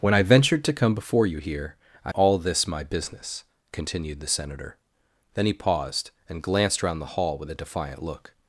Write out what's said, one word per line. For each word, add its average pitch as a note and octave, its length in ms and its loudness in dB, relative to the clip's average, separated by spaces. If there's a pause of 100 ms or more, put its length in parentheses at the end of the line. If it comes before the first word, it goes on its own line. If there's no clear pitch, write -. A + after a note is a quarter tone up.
"When G2+ 140 4
I G2+ 80 6
ventured C#3 400 6
to D3+ 100 0
come A2+ 220 2
before A2+ 320 0
you D#2+ 100 -4
here, D2 400 -8 (300)
I - 80 -6
all G2 320 4
this E2+ 260 0
my D2+ 160 -4
business," - 640 -8 (260)
continued D#2 500 -6
the D2 60 -12
Senator. - 520 -6 (580)
Then G2+ 100 0
he G#2 80 2
paused D2 560 -2 (180)
and E2+ 140 -10
glanced G2 400 0
round E2+ 180 -2
the C#2 140 -10
hall E2 240 -4
with D2+ 140 -10
a D2+ 40 -8
defiant D2+ 460 -8
look. D#2 320 -10 (140)